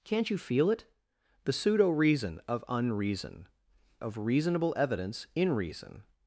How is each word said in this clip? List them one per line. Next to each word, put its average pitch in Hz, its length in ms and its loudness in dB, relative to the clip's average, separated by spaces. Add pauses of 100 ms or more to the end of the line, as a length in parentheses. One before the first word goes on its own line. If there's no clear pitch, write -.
Can't 220 260 -2
you 202 80 0
feel 147 340 2
it? - 160 -2 (580)
The 143 80 0
pseudo 208 380 4
reason 151 580 2
of 117 200 -2
unreason. 101 800 -2 (500)
Of 110 200 -6
reasonable 156 580 0
evidence 110 500 -2 (100)
in 180 160 2
reason. 98 520 -6 (220)